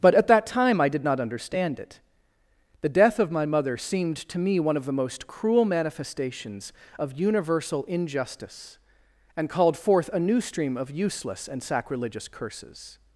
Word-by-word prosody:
But 180 -1 +9
at 205 +1 +6
that 225 -2 +8
time 240 -4 +3
I 140 - +5
did 150 0 -3
not 140 -3 +1
understand 125 +6 -3
it; - - -16 0.8
the 155 - 0
death 210 - +6
of 200 -7 +2
my 155 -2 0
mother 150 -5 0
seemed 170 - -2
to 175 - -7
me 190 +1 +1
one 155 -2 +1
of 145 -3 -3
the 140 - -4
most 130 -1 -4
cruel 230 +2 +3
manifestations 140 - -4 0.3
of 145 -1 -6
universal 165 -7 0
injustice, 165 -7 -6 0.6
and 160 -2 -3
called 170 0 +3
forth 175 0 +3
a 190 - 0
new 205 +8 +2
stream 150 - -3
of 135 +1 -6
useless 190 +6 -4
and 130 -2 -9
sacrilegious 120 -4 -5
curses. - - -13
160 Hz, 170 wpm, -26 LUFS, 135-190 Hz, 0.8 s, But